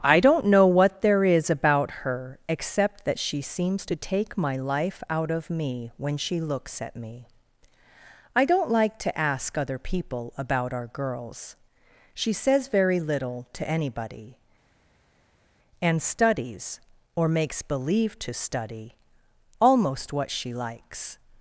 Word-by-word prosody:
I 150 +3 +8
don't 290 - +6
know 195 -1 +9
what 190 +1 +5
there 205 -2 +5
is 170 -3 +4
about 145 -2 +3
her, 130 0 -6
except 200 +6 -1
that - - -1
she 145 - -2
seems 185 +6 -3
to 175 - -4
take 200 +6 -3
my 140 -7 0
life 140 +7 -3
out 160 0 -1
of 165 0 -3
me 125 -8 -5
when 145 +1 -3
she 165 +4 -2
looks 145 -5 -5
at - - -9
me. 120 +1 -13 1.1
I 255 +3 +5
don't 355 -2 +3
like 220 -1 +2
to - - -3
ask 145 -1 -1
other 135 -3 -2
people 125 -8 -6
about 130 -2 -2
our 120 -1 -6
girls. 120 -2 -8 0.6
She 225 - -1
says 270 +6 +2
very 185 -4 +3
little 130 -5 -4
to - - -7
anybody, 120 -6 -5 1.4
and 165 -2 +3
studies, 155 - 0 0.4
or 165 -1 +2
makes 160 -2 -1
believe 175 +11 -1
to 120 - -6
study, 110 0 -6 0.7
almost 220 - +4
what 140 -1 -3
she 125 -1 -4
likes. 120 -1 -9
155 Hz, 145 wpm, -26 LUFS, 130-190 Hz, 1.4 s, know